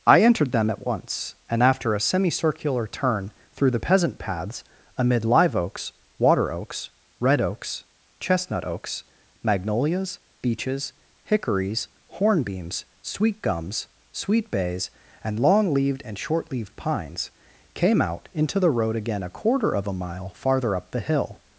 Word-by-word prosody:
I - - +10
entered 220 - +6
them 110 -2 +2
at 105 - -6
once, - - -3
and 115 0 0
after 125 -3 +4
a 105 - -1
semicircular 155 - +1
turn 105 -4 -1 0.2
through 135 - +3
the 120 -2 0
peasant 180 +3 +3
paths, 95 +5 -6 0.3
amid 125 -3 +3
live 120 +10 +5
oaks, 85 +2 -3 0.3
water - - +5
oaks, - - -6 0.3
red - - +4
oaks, - - -3 0.4
chestnut 185 -1 0
oaks, - - -5 0.4
magnolias, 120 - 0 0.2
beeches, 130 +2 -2 0.3
hickories, 110 - 0 0.2
hornbeams, 110 - 0 0.2
sweet 215 0 -1
gums, 85 +5 -2 0.3
sweet 220 +2 0
bays, 90 -3 -2 0.3
and 110 -1 -3
long 185 - +5
leaved 135 0 +1
and 105 -3 -8
short 160 +6 -2
leaved 120 -7 -6
pines, - - -3 0.4
came - - +4
out 85 0 -2
into 155 +5 +1
the 180 -3 +5
road 115 -4 +1
again 105 -3 -3
a 90 - -6
quarter 230 - +1
of 100 0 -1
a 100 - -3
mile 90 +1 -6
farther 120 0 +1
up 90 0 -11
the - - -2
hill. - - -1
120 Hz, 145 wpm, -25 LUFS, 100-165 Hz, 0.4 s, I